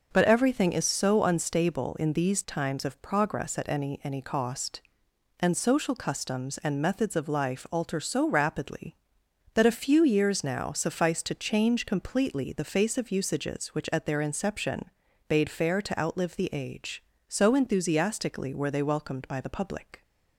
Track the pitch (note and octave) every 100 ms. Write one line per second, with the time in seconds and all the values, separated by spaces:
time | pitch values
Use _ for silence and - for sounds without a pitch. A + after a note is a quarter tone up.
0 | _ F#3+ G3+ A#3 C4 - F3+ - - -
1 | G3 G#3+ F3+ E3+ - E3+ E3+ D3 B2 -
2 | D#3 D3+ F3 G3 - - C3+ C3+ C#3 -
3 | - G3+ G#3 - - - - D3 C#3+ C#3+
4 | D3 C#3 - D3 B2 C3 - - _ _
5 | _ _ _ _ F3 E3 - C#4+ - B3
6 | - C#3 - B2+ C3 - D3+ C#3+ D#3+ G3
7 | G#3+ E3 D3+ D3 C3+ C3 - E3+ E3 D#3+
8 | - B3+ D#4 D#3+ D3+ - - - D#3+ _
9 | _ _ _ _ _ - A3+ A3+ - D4+
10 | D#4+ G3+ G3+ G3 C#3 B2 - - E3 -
11 | E3 E3 - - - G#3+ A3+ A#3+ - F#3
12 | - B3+ C4+ C#3 C3 D3 D3+ G3 A3 -
13 | A3+ F#3+ G3 D3+ - - - D#3 - D#3+
14 | - D3 D3+ D3+ G3+ G#3 - - - _
15 | _ _ _ D#3 D3+ - E3 F#3+ - -
16 | D#3+ F3+ F3+ - F3+ D3 B2+ C3+ - -
17 | _ _ _ - G#3 C#4 B3+ G3 F3 D3+
18 | F#3 - D#3+ - C3 C#3 C#3+ C#3+ C#3+ D3+
19 | - C3 - C3+ - - F#3+ - - -
20 | _ _ _